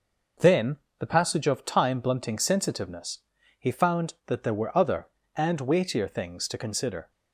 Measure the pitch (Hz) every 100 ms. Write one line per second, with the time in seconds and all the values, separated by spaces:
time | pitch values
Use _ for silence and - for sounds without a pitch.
0 | _ _ _ _ 170 165 113 151 _ _
1 | - 165 175 160 143 131 - 196 131 127
2 | 127 127 120 107 - 196 - - 92 87
3 | - - _ _ _ _ 127 - 175 170
4 | 165 - - 120 123 104 110 175 156 85
5 | - _ _ - 160 165 127 175 180 120
6 | 98 - 90 87 - - 113 104 127 90
7 | - _ _